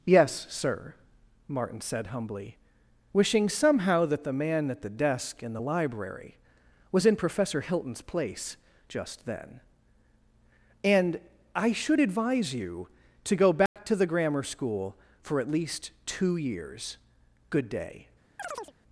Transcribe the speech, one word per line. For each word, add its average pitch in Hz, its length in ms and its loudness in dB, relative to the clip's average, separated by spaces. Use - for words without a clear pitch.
"Yes, 175 440 6
sir," - 460 -6
Martin 120 340 -6
said 110 260 -6
humbly, 107 500 -10
wishing 208 380 4
somehow 190 560 4
that 147 180 0
the 143 80 -2
man 151 380 0
at 123 120 -6
the 104 80 -6
desk 127 540 -2
in 117 80 -8
the 113 100 -6
library 120 760 -4
was 185 140 4
in 220 100 6
Professor 170 460 -2
Hilton's 151 400 -4
place - 540 -6
just - 380 -10
then. 117 340 -10
"And 185 360 4
I 214 180 2
should 302 280 2
advise 226 560 0
you 90 360 -8
to 202 120 2
go 185 160 6
back - 340 0
to 220 100 0
the 185 100 2
grammar 156 380 0
school 101 540 -6
for 147 180 -2
at 123 100 -4
least 156 400 -4
two 180 300 0
years. 104 640 -8
Good 131 200 0
day." - 400 -8